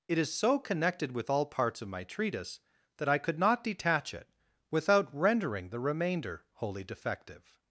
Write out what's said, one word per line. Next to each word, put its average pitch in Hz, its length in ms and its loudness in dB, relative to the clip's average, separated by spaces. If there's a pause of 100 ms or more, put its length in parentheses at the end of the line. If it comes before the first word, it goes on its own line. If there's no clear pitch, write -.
It 165 100 2
is 156 160 0
so 262 260 2
connected 165 540 -2
with 120 160 -4
all 143 160 2
parts 120 360 -2
of 110 60 -8
my 92 160 -6
treatise 139 560 -6 (380)
that 143 120 0
I 143 80 4
could 151 220 -2
not 226 240 4
detach 170 500 -2
it 69 160 -14 (400)
without 190 440 4
rendering 147 560 0
the 120 100 -6
remainder 147 760 -2
wholly 98 300 -6
defective. 92 760 -8 (120)